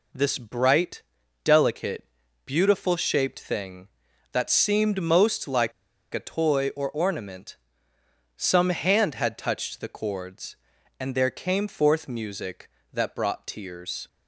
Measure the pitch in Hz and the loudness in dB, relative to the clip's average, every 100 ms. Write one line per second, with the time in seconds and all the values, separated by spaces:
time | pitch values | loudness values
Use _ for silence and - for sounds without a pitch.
0 | _ 127 139 - 113 120 127 147 180 - | _ -2 -2 -2 -8 0 4 4 0 -10
1 | _ _ _ _ - 156 131 - 104 95 | _ _ _ _ 4 6 6 0 -6 -6
2 | _ _ _ _ - 143 196 196 - 175 | _ _ _ _ -4 2 4 2 2 0
3 | - 147 135 - - 110 98 92 95 _ | 0 0 0 -6 -6 -4 -4 -12 -18 _
4 | _ _ _ 127 123 - - 208 214 196 | _ _ _ -4 0 -2 2 2 2 0
5 | 165 170 220 - - 131 117 _ _ _ | 2 4 4 0 -2 0 0 _ _ _
6 | _ 113 - - 160 139 135 143 139 147 | _ -8 -6 0 2 2 -2 -4 -6 -2
7 | 185 156 101 92 107 - _ _ _ _ | -2 -2 -8 -12 -16 -20 _ _ _ _
8 | _ _ _ _ - 180 180 170 180 208 | _ _ _ _ 2 2 2 0 2 2
9 | 190 - 123 110 - 110 - - 113 - | 2 0 -4 -2 -4 -4 -6 -8 -12 -6
10 | 107 98 92 92 - - _ _ _ _ | -4 -4 -8 -12 -18 -18 _ _ _ _
11 | 131 127 131 - 180 190 208 - 147 156 | -4 2 0 0 -2 -2 -2 2 4 4
12 | - 117 107 98 95 - - _ _ 117 | -2 -6 -6 -6 -8 -8 -20 _ _ -4
13 | 110 - 104 - - - 95 87 90 - | -4 0 -2 -2 -10 -10 -10 -10 -12 -12
14 | - _ | -14 _